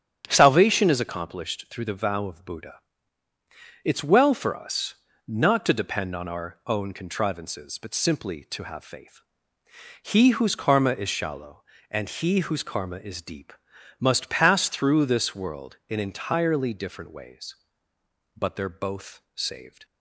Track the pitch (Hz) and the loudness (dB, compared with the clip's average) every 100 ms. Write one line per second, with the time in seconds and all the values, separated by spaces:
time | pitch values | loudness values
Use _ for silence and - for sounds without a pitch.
0 | _ _ - - 139 139 214 - 190 127 | _ _ -2 8 8 10 6 6 4 4
1 | 117 90 85 90 82 - - - 110 95 | 0 -6 -8 -8 -10 -12 -12 -8 -6 -2
2 | 107 101 101 82 87 82 71 - _ _ | -2 -2 -4 -8 -12 -12 -12 -20 _ _
3 | _ _ _ _ _ - - - 175 - | _ _ _ _ _ -20 -20 -6 -4 -2
4 | 143 208 285 254 110 - - - - - | 4 6 6 2 -2 -4 -8 -8 -8 -12
5 | _ _ - 110 160 226 - 117 98 - | _ _ -8 0 2 2 0 -2 -2 -4
6 | 92 90 90 87 85 - - 107 98 92 | -4 -6 -6 -6 -8 -12 -4 -4 -4 -8
7 | 90 - 104 85 80 - 73 - 113 - | -10 -2 -2 -2 -10 -14 -14 -14 -8 -2
8 | 170 151 104 78 - - 85 78 - 69 | -2 -2 -4 -8 -10 -12 -10 -12 -12 -18
9 | - - _ _ _ _ _ - - - | -18 -20 _ _ _ _ _ -20 -20 -20
10 | - 208 254 220 220 - - 139 135 123 | 2 6 6 6 0 2 4 6 4 0
11 | 101 - 80 71 73 73 _ - _ 107 | -4 -4 -6 -8 -14 -20 _ -20 _ -4
12 | 101 - 170 196 165 151 - 107 92 90 | -4 -4 0 0 0 -4 -4 -6 -6 -8
13 | 104 87 - 76 - - _ - - _ | -10 -12 -12 -14 -16 -20 _ -20 -20 _
14 | 127 123 - - 165 190 - - 139 151 | 2 2 -2 4 4 4 -2 0 2 4
15 | 139 120 - 101 90 71 67 - _ 107 | 2 0 -2 -6 -8 -8 -14 -20 _ -6
16 | 98 - - 165 165 151 131 98 95 - | -6 -8 -4 0 0 0 -2 -4 -8 -10
17 | 82 76 62 64 - - _ _ _ _ | -14 -14 -16 -18 -20 -20 _ _ _ _
18 | _ _ _ - 95 - 95 87 98 98 | _ _ _ -6 -6 -4 -6 -4 -6 -6
19 | - - _ - - 64 62 _ - _ | -12 -20 _ -8 -8 -8 -18 _ -20 _